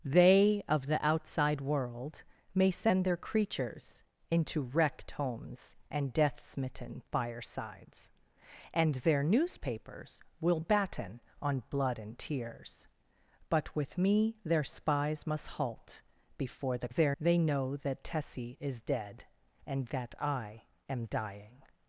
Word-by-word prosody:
They 190 Hz, +7 st, +8 dB
of 150 Hz, -3 st, +1 dB
the 155 Hz, +1 st, +1 dB
outside 150 Hz, -1 st, +2 dB
world 135 Hz, -1 st, -3 dB, 0.3 s
may 190 Hz, 0 st, +6 dB
send 185 Hz, 0 st, +3 dB
their 180 Hz, -1 st, +2 dB
creatures 215 Hz, +3 st, -2 dB, 0.3 s
into 165 Hz, -2 st, +2 dB
wrecked 145 Hz, +3 st, +1 dB
homes 125 Hz, -3 st, -6 dB, 0.2 s
and 140 Hz, -4 st, -1 dB
death 150 Hz, -2 st, +3 dB
smitten 130 Hz, -2 st, -6 dB
firesides, 120 Hz, 0 st, -4 dB, 0.6 s
and 160 Hz, -3 st, +4 dB
their 140 Hz, +3 st, +3 dB
newspapers 240 Hz, -, -1 dB, 0.2 s
will 170 Hz, 0 st, +3 dB
batten 160 Hz, -, 0 dB, 0.2 s
on 140 Hz, -4 st, 0 dB
blood 130 Hz, -4 st, 0 dB
and 110 Hz, +2 st, -11 dB
tears, 120 Hz, -5 st, -5 dB, 0.6 s
but 160 Hz, -2 st, +1 dB
with 150 Hz, +2 st, -3 dB
me 210 Hz, +4 st, +4 dB
their 160 Hz, -1 st, +3 dB
spies 150 Hz, +2 st, 0 dB
must 155 Hz, -1 st, -2 dB
halt -, -, -5 dB, 0.4 s
before 130 Hz, -1 st, -3 dB
the 125 Hz, 0 st, -5 dB
their. 140 Hz, +3 st, +3 dB
They 170 Hz, +2 st, +4 dB
know 140 Hz, -4 st, +1 dB
that 140 Hz, -1 st, -4 dB
Tessie 130 Hz, -5 st, -4 dB
is 135 Hz, -5 st, -5 dB
dead 110 Hz, -7 st, -3 dB, 0.4 s
and 135 Hz, -2 st, -2 dB
that 125 Hz, 0 st, -5 dB
I 115 Hz, -7 st, -3 dB, 0.2 s
am 125 Hz, -4 st, -4 dB
dying. 105 Hz, +5 st, -6 dB
145 Hz, 125 wpm, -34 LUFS, 125-165 Hz, 0.6 s, They